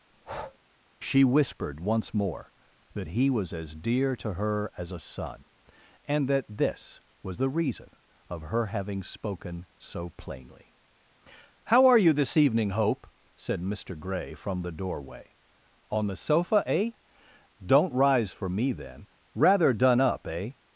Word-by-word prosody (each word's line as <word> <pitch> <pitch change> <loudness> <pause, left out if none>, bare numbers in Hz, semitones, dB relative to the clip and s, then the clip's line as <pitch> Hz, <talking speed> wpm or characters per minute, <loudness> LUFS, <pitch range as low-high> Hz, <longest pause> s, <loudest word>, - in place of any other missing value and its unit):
She 135 0 +5
whispered 130 - +1
once 110 +6 -1
more, 100 -4 -3 0.4
that - - -6
he 130 +5 +2
was 105 -10 -1
as 80 -2 -7
dear 125 +11 0
to 105 -4 -5
her 105 +1 -2
as 90 +1 -7
a 90 - -7
son, - - -8 0.6
and 145 -2 0
that 135 -1 +2
this 105 - -3 0.2
was 95 +1 -7
the 135 +1 +1
reason 145 -5 -2 0.4
of 85 -3 -7
her 115 +9 -1
having 100 -1 -4
spoken 90 -3 -8
so 85 0 -8
plainly. 65 -5 -14 0.9
"How 250 +4 +7
are 250 -2 +9
you 175 -7 +6
this 145 -1 0
evening, 115 -9 +4
Hope?" 105 +2 0 0.3
said - - -4
Mister 95 0 -5
Grey, 95 +4 -6
from 95 -3 -5
the 90 - -5
doorway. 80 -5 -8 0.6
"On 105 0 0
the 100 - -3
sofa, 175 - +2
eh? 225 +4 +1 0.7
don't 145 - +5
rise 130 -6 +3
for 95 - -6
me, 110 +9 0
then. 65 - -12 0.3
Rather 180 -8 +5
done 125 +1 +4
up, 135 - +1
eh? 90 +9 -5
105 Hz, 145 wpm, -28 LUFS, 90-135 Hz, 0.9 s, are